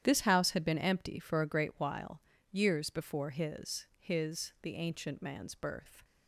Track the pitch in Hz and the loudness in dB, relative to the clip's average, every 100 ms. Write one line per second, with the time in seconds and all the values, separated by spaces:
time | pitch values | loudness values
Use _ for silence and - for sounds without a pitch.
0 | - - 220 185 185 180 160 156 180 185 | 6 6 6 6 6 2 2 2 2 2
1 | - - - 160 156 156 151 - 143 - | -2 -8 -2 0 2 0 0 -2 -4 -4
2 | - - _ _ _ 190 208 156 151 - | -8 -14 _ _ _ 2 2 2 -2 -6
3 | - 151 143 135 156 - - - - _ | -6 -4 -4 -4 -4 -4 -8 -10 -10 _
4 | - 165 156 165 - _ 175 - 170 160 | -4 -2 -2 -4 -8 _ -8 -4 -4 -4
5 | 156 143 139 139 92 - 151 - - - | -6 -6 -8 -8 -12 -8 -8 -8 -14 -20
6 | - _ | -20 _